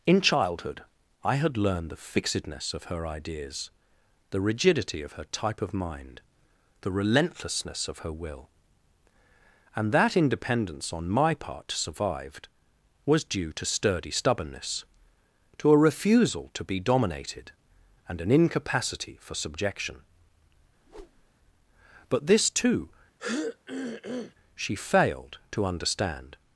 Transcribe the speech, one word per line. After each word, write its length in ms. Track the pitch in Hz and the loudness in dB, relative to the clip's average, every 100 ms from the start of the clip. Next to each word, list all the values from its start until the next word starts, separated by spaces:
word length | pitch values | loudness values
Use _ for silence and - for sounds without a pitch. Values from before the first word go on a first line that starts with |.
| - | 6
In 120 | 190 | 6
childhood 640 | - 147 92 85 76 - - _ _ _ | 6 2 0 -2 -8 -10 -18 _ _ _
I 120 | 101 | -2
had 220 | 139 143 117 | 0 0 2
learned 340 | 101 87 82 | 2 0 -4
the 300 | - - - | -10 -2 -2
fixedness 520 | - 95 78 71 - | 0 -4 -6 -10 -8
of 120 | - | -8
her 200 | - 85 | -8 -6
ideas, 640 | 82 78 78 78 69 - - _ _ _ _ _ _ | -6 -8 -8 -10 -10 -10 -14 _ _ _ _ _ _
the 100 | 98 | -2
rigidity 640 | 101 117 185 156 - 78 | 0 2 2 2 -2 -6
of 80 | 73 | -10
her 120 | - | -12
type 360 | 80 - 110 110 | -12 -4 -4 -4
of 140 | 95 | -4
mind, 460 | 98 87 71 67 62 _ _ _ _ _ _ | -4 -4 -8 -14 -20 _ _ _ _ _ _
the 100 | 101 | -2
relentlessness 960 | 95 104 123 170 - - - 80 73 - | 0 4 4 2 -4 -8 -6 -8 -8 -8
of 120 | - | -6
her 140 | 82 | -8
will; 380 | 80 82 67 - _ _ _ _ _ _ _ _ _ _ _ _ - | -8 -10 -10 -16 _ _ _ _ _ _ _ _ _ _ _ _ -4
and 160 | 107 | 2
that 240 | 147 226 185 | 4 4 4
independence 800 | 147 117 - 120 98 69 - | 2 2 0 -2 -2 -6 -8
on 160 | 82 85 | -6 0
my 240 | 110 156 | 2 2
part 380 | 156 - 69 - | 0 -8 -12 -8
survived 760 | - - - 101 71 67 - - _ _ _ _ _ | -6 -6 -2 -2 -2 -8 -16 -20 _ _ _ _ _
was 220 | - 156 - | 2 2 2
due 260 | 101 80 | -4 -4
to 140 | - - | -6 -4
sturdy 440 | - 110 87 73 | 0 0 0 -4
stubbornness, 760 | - 131 120 78 67 - - - _ _ _ _ _ _ - | -2 0 0 -4 -10 -10 -10 -10 _ _ _ _ _ _ 2
to 120 | 147 | 6
a 80 | 151 | 8
refusal 720 | 156 - 196 233 185 - 67 | 8 4 6 6 6 0 -8
to 100 | - | -12
be 160 | - 95 | -4 -2
dominated, 720 | 92 127 104 73 69 - - _ _ _ _ _ - | 2 2 2 -2 -10 -14 -18 _ _ _ _ _ -10
and 140 | 85 | -6
an 100 | 87 | 4
incapacity 840 | 143 165 147 - 131 - - - - | 6 6 2 -2 -2 -2 -6 -10 -12
for 140 | - | -12
subjection. 680 | - 80 76 101 - - - _ _ _ _ _ _ _ _ _ - - _ _ _ _ _ _ _ _ - _ | -8 -8 -2 -4 -2 -10 -10 _ _ _ _ _ _ _ _ _ -20 -20 _ _ _ _ _ _ _ _ -20 _
But 160 | 131 147 | -2 4
this, 240 | 214 - | 4 6
too, 400 | - 247 147 80 _ _ _ - 254 381 - - 262 254 226 196 247 - _ _ - | 2 2 0 -4 _ _ _ -6 -4 -6 -8 -10 -8 -6 -8 -8 -8 -10 _ _ -10
she 200 | - 98 | -6 -6
failed 640 | - 196 135 65 - - _ | 2 4 4 0 -12 -20 _
to 160 | - 95 | -2 -2
understand. 720 | 85 - - 98 69 65 - _ | -2 -4 -2 -4 -4 -14 -20 _